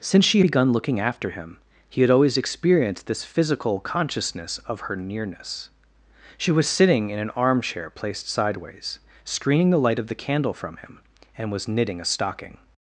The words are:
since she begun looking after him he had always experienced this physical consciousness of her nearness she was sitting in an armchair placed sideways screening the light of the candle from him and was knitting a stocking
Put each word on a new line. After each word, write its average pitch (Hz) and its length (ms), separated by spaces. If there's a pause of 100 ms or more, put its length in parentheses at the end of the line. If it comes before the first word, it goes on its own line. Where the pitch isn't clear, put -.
since 190 220
she 208 160
begun 135 320
looking 117 260
after 113 300
him 87 300 (280)
he - 140
had 127 100
always 135 260
experienced 135 720
this - 160
physical 135 560
consciousness - 880
of 113 140
her 98 160
nearness 98 720 (680)
she - 140
was 156 160
sitting 131 420
in 104 100
an 107 120
armchair 123 580
placed - 400
sideways 101 680 (240)
screening 165 480
the 175 80
light 117 180
of 113 100
the 113 60
candle 139 400
from 82 240
him - 220 (380)
and 110 160
was 98 160
knitting 107 320
a 85 40
stocking - 520 (240)